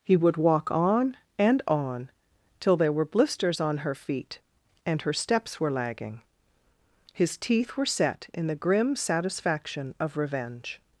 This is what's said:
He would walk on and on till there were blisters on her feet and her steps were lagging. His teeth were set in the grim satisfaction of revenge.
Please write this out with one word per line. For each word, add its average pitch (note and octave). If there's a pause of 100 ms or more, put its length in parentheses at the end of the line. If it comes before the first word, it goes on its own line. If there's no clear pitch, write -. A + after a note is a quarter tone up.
He F#3+
would E3
walk D#3
on A3 (200)
and A3+
on C3 (500)
till F#3
there D#3+
were D3+
blisters G3
on D3+
her C#3+
feet - (460)
and D#3+
her D3+
steps -
were D#3
lagging. A#2 (920)
His -
teeth A#3+
were C4+
set -
in E3
the D#3
grim G#3+
satisfaction E3
of D#3
revenge. C3 (180)